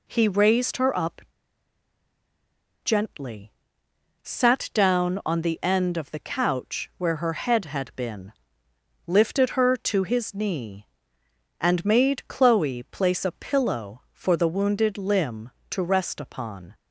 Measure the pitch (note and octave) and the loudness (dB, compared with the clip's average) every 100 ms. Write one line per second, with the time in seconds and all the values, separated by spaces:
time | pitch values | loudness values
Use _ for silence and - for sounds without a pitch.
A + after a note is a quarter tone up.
0 | _ - G#3+ F#3 G#3 A#3 B3 - C4 - | _ 0 2 4 4 4 0 0 0 0
1 | E3 - - _ _ _ _ _ _ _ | -4 -6 -20 _ _ _ _ _ _ _
2 | _ _ _ _ _ _ _ _ - G#3+ | _ _ _ _ _ _ _ _ -2 -2
3 | G#3+ - C3 G#2+ - _ _ _ _ _ | -2 -8 -10 -10 -14 _ _ _ _ _
4 | _ _ - - A#3+ C4 - - F#3+ F3+ | _ _ -14 2 2 2 0 2 4 4
5 | F3+ F3+ - E3 E3+ E3 F3+ F#3+ F3+ E3+ | 0 -2 -2 0 -2 -2 0 0 0 -2
6 | D3+ D#3 - - A3 C3 - - - _ | -6 -10 -8 -2 0 -2 -4 -10 -10 _
7 | F3 D#3 E3 D#3+ - A#3 D#3+ C#3 C3 - | -2 0 -4 -4 0 0 0 -6 -6 -6
8 | A#2+ G#2 F#2+ _ _ _ _ _ _ _ | -6 -6 -12 _ _ _ _ _ _ _
9 | - F#3+ A3 - B3+ - B3+ B3+ - G3 | 2 2 4 2 0 2 0 0 -2 -2
10 | F3+ A#3+ A3 G3 G#3 D#3+ A2+ G2 - _ | 0 -2 -2 -4 -4 -2 -6 -12 -18 _
11 | _ _ _ _ _ _ F3 F3 G3 A3+ | _ _ _ _ _ _ 0 2 2 2
12 | C4+ C#4 _ - B3+ A3 D3 B2 - - | 2 -2 _ 4 4 6 0 -4 -10 -2
13 | F#3 F3+ F3+ - - C#4 A#3+ B2 G#2 A#2 | 0 0 -4 -4 -2 0 0 -2 -6 -12
14 | _ _ - E3 E3 F3+ G3+ G3+ A3 G3+ | _ _ 0 2 2 2 0 2 0 0
15 | F#3+ G3+ C#3 A2 A2+ _ _ - F3 F#3+ | 0 0 0 -4 -12 _ _ -6 0 0
16 | F3+ - C#3 - A2+ G2 F2 - _ | -2 -10 -10 -8 -8 -8 -14 -20 _